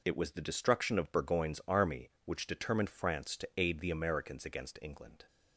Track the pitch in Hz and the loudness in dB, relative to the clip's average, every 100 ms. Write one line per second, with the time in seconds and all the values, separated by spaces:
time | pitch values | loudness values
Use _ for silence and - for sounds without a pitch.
0 | - 80 85 - 78 - - 120 - 101 | 0 0 -2 -2 -4 0 4 4 4 0
1 | 80 85 69 85 78 76 - 95 90 65 | 2 0 2 2 2 -4 2 4 4 2
2 | 64 _ - 82 - - - 110 101 - | -10 _ -8 -6 -4 -6 0 0 0 0
3 | 90 78 - - - - 87 78 87 80 | -2 -2 -4 -8 -6 0 0 0 -2 0
4 | 82 78 - 67 78 64 65 - 76 69 | 0 0 -2 -10 -8 -8 -10 -12 -12 -12
5 | 57 - - _ _ | -16 -18 -20 _ _